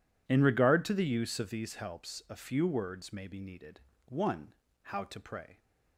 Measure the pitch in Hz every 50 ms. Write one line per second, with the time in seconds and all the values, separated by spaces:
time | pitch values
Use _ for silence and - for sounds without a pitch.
0 | _ _ _ _ _ - 131 135 139 139 113 127 127 127 147 175 175 - 208 190
1 | 190 147 120 117 117 - - - 113 98 113 110 110 107 - - 113 95 85 87
2 | - - - - - _ - - - - 123 139 170 180 151 120 98 90 92 92
3 | 90 - - 98 95 92 98 98 95 95 90 85 - 76 87 - _ _ _ _
4 | _ _ 123 151 208 175 104 80 73 - _ _ _ _ _ _ _ - - 202
5 | - - - 101 - - - 95 80 - - _ _ _ _ _ _ _ _